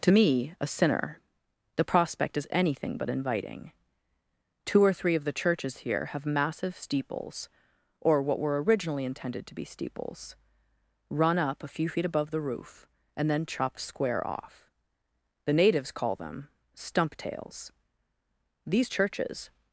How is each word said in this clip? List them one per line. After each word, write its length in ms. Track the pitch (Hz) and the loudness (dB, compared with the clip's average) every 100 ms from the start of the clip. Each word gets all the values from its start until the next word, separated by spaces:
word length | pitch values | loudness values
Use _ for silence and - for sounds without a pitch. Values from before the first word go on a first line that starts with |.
To 100 | - | 8
me, 460 | 202 196 127 143 - | 8 6 4 0 -6
a 60 | 147 | -8
sinner, 520 | - 165 117 - - _ _ _ _ _ | 2 2 2 -2 -10 _ _ _ _ _
the 80 | - | -4
prospect 540 | - 180 170 - - 151 | 2 2 2 -2 -4 -4
is 100 | - | -2
anything 460 | 180 180 139 - - | 2 2 0 -6 -4
but 120 | - | -4
inviting. 640 | 131 135 113 - 55 - _ _ _ _ _ _ _ _ _ | -2 -2 -4 -4 -12 -16 _ _ _ _ _ _ _ _ _
Two 180 | - 202 | 4 8
or 100 | 196 | 8
three 220 | 185 180 | 4 0
of 100 | 160 | 2
the 80 | 143 | 0
churches 460 | - 175 165 135 - | 0 0 0 -4 -6
here 280 | 123 92 - | -4 -2 -2
have 180 | 147 | -6
massive 520 | 147 143 147 - 185 - | -2 0 0 -2 -6 -6
steeples, 720 | - 139 - - - - - _ _ _ _ _ | -4 -4 -2 -8 -8 -12 -16 _ _ _ _ _
or 240 | - 147 | 2 2
what 160 | 139 - | 2 -2
were 240 | 151 143 | 0 0
originally 400 | 160 220 170 143 | 2 2 0 -4
intended 420 | 131 131 127 110 - | -4 -6 -6 -8 -10
to 80 | |
be 100 | - | -10
steeples, 720 | - - 64 - 50 - - - _ _ _ _ _ _ _ | -12 -8 -8 -8 -10 -12 -16 -20 _ _ _ _ _ _ _
run 280 | 147 160 180 | 0 2 2
up 280 | 143 135 | 0 -4
a 80 | 147 | -10
few 160 | - 165 | -4 -2
feet 160 | - | -2
above 260 | 175 156 151 | -2 -2 -2
the 80 | 156 | -4
roof 480 | 147 120 - - _ _ _ - | -4 -6 -10 -20 _ _ _ -2
and 120 | 156 | 0
then 160 | 151 | 0
chopped 360 | 160 - 131 - | -2 -2 -4 -4
square 440 | - - 131 110 | -14 -4 -2 0
off. 460 | - - - - _ _ _ _ _ _ _ _ | -2 -6 -10 -20 _ _ _ _ _ _ _ _
The 100 | - | 0
natives 380 | 151 196 165 131 | 4 6 4 -4
call 240 | - 117 | -4 -2
them 340 | 95 80 80 143 _ _ - - | -2 -6 -10 -14 _ _ -18 -2
"stump 240 | - 165 - | 0 0 -2
tails." 560 | - - - - - _ _ _ _ _ _ _ _ _ | -10 -8 -12 -16 -18 _ _ _ _ _ _ _ _ _
These 240 | - 208 254 | -2 0 0
churches 640 | - 196 - - - - _ _ | 0 0 0 -6 -6 -14 _ _